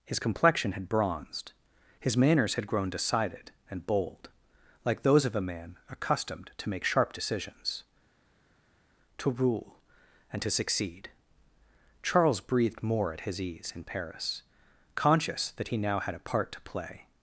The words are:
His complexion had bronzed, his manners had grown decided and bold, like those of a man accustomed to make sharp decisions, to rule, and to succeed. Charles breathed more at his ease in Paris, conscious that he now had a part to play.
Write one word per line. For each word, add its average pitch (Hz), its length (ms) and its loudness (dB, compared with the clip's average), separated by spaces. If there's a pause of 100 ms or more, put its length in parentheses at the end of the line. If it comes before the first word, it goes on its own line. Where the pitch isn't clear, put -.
His - 140 -4
complexion 120 560 2
had 92 160 -6
bronzed, 92 640 0 (460)
his 120 180 0
manners 135 360 4
had 104 140 -2
grown 98 220 0
decided 92 640 -2 (180)
and 87 160 -8
bold, - 440 -2 (540)
like 117 180 0
those 139 240 6
of 113 100 -2
a 101 60 0
man 87 360 -8 (120)
accustomed - 680 -4
to - 120 -4
make 92 140 -4
sharp - 280 2
decisions, - 720 -6 (1300)
to - 120 2
rule, 123 500 0 (520)
and 104 100 -4
to 107 80 0
succeed. 95 600 -2 (920)
Charles 156 380 4
breathed 120 420 2
more 110 300 0
at 85 100 -10
his 95 200 -6
ease 85 340 -6
in 85 80 -10
Paris, - 600 -8 (500)
conscious - 580 2
that - 160 -6
he 117 100 -2
now 101 220 0
had 90 140 -4
a 87 60 -10
part - 320 -2
to - 80 -14
play. - 480 -10 (140)